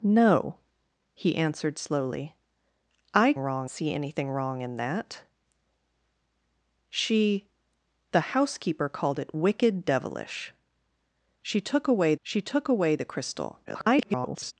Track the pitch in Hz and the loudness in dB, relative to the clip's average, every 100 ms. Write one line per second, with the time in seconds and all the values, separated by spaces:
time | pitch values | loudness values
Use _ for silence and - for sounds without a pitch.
0 | 208 220 226 156 - - _ _ _ _ | 6 6 8 6 2 -10 _ _ _ _
1 | _ _ 180 - 160 151 156 143 - 143 | _ _ -2 0 -2 -2 -6 -6 -4 -2
2 | 131 - 147 _ _ _ _ _ _ _ | -2 -6 -8 _ _ _ _ _ _ _
3 | _ 202 240 285 135 131 131 - 156 - | _ 2 4 2 -2 -2 -4 -4 -4 -2
4 | 143 151 139 135 131 131 123 120 123 185 | -4 -4 -4 -2 -4 -4 -6 -4 -4 -4
5 | - - _ _ _ _ _ _ _ _ | -6 -18 _ _ _ _ _ _ _ _
6 | _ _ _ _ _ _ _ _ _ - | _ _ _ _ _ _ _ _ _ -6
7 | - 220 214 202 _ _ _ _ _ _ | 0 4 4 2 _ _ _ _ _ _
8 | _ 175 - 262 277 - 190 156 143 - | _ 0 0 0 0 -2 -4 -2 -4 -2
9 | 147 143 - 156 180 208 233 190 170 131 | -2 -2 -6 0 0 2 0 2 0 0
10 | - - - - - _ _ _ _ _ | -2 -10 -10 -12 -12 _ _ _ _ _
11 | _ _ _ _ - 214 - 285 277 226 | _ _ _ _ -4 -4 0 0 2 4
12 | 160 151 - 208 - 285 285 233 165 151 | 4 2 0 -4 -2 -2 0 2 2 2
13 | 131 - 127 - 65 - - - 214 277 | -2 -6 -8 -6 -8 -10 -12 -2 2 2
14 | - 127 - - - | 2 -4 -4 -8 -10